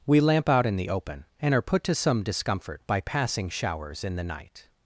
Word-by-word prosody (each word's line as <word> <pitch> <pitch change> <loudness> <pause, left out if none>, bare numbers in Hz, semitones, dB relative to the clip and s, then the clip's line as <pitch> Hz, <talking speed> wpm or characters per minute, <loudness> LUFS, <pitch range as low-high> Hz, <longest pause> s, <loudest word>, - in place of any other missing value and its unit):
We 145 +1 +7
lamp 155 0 +4
out 125 -1 +6
in 105 -4 0
the 90 -2 -4
open, 75 -6 -5
and 145 -2 +2
are 125 - +5
put 190 +8 0
to 175 - +2
some 115 -7 +2
discomfort - - -3
by 100 -1 +1
passing 120 -7 -2
showers 80 -2 -5
in 95 -2 -4
the 90 - -5
night. 85 -4 -11
100 Hz, 225 wpm, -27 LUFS, 85-145 Hz, -, We